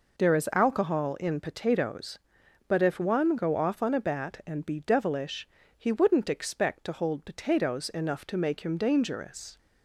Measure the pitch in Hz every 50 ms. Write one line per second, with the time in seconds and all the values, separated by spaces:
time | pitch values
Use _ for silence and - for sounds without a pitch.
0 | _ _ _ - 185 175 160 156 151 - - 180 214 262 262 - 190 156 170 156
1 | 147 139 139 - 185 175 156 147 - 165 - - - 226 247 190 139 107 - -
2 | - - - - _ _ _ _ _ _ _ _ _ _ 196 180 185 180 175 -
3 | 180 185 226 262 311 330 320 226 180 165 151 - 156 170 202 - 226 226 269 262
4 | - 175 143 139 135 160 - - - - 156 151 147 - 151 151 147 - 220 269
5 | 226 175 143 139 135 147 - - - _ _ _ _ _ _ _ - 233 226 -
6 | 339 403 370 269 214 - 147 - - - - - 202 156 - _ _ - 160 -
7 | 175 160 156 147 _ - - - - - 339 311 190 135 123 135 - - - 165
8 | 160 160 143 - - - - 185 170 151 151 - - 170 165 165 214 240 294 285
9 | 247 185 131 - - - - - - - - _ _ _ _ _